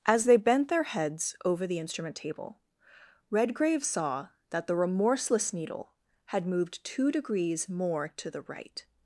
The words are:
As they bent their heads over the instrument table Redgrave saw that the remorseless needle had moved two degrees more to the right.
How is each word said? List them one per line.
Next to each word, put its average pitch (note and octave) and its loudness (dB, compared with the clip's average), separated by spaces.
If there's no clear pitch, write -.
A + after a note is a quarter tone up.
As A3+ 4
they A#3+ 10
bent B3 4
their E4 0
heads D#3+ -2
over F3+ 0
the F3 -2
instrument D#3+ -6
table - -10
Redgrave C4 2
saw C#3+ -2
that E3 -4
the F3 0
remorseless G3+ 2
needle - -8
had F3+ -2
moved F3+ -2
two C4+ 0
degrees F3+ -2
more F3 -2
to - -12
the C#3+ -8
right. - -14